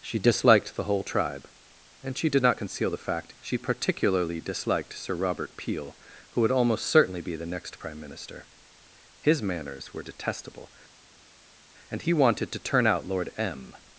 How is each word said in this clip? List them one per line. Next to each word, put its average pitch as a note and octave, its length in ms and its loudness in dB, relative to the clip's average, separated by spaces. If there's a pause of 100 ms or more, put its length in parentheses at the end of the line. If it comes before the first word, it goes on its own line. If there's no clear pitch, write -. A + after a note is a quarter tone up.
She - 180 -4
disliked A2+ 560 6
the G2 80 -4
whole G2+ 200 0
tribe; D2 440 -2 (560)
and C3 140 -6
she E3 100 -2
did C#3 140 2
not A#2+ 180 2
conceal G#2 320 -4
the F2 80 -2
fact. - 440 -6
She - 180 -4
particularly F#2 840 0
disliked F2+ 520 -4
Sir - 220 -8
Robert E2+ 420 -4
Peel, D#2 400 -6 (340)
who B2 100 0
would A2+ 100 4
almost A#2+ 360 2
certainly F#2+ 340 4
be E2 140 -4
the D#2+ 100 -6
next F2+ 340 -8
Prime D#2 220 -10
Minister. D#2 480 -12 (720)
His D3 240 2
manners D2+ 500 -4
were - 100 -8
detestable, - 680 -8 (1200)
and A2+ 120 -4
he E3 100 2
wanted B2 380 4
to G#2 80 -6
turn B2 280 2
out F2 200 2
Lord F#2 300 -2
M. C#2+ 380 -6 (240)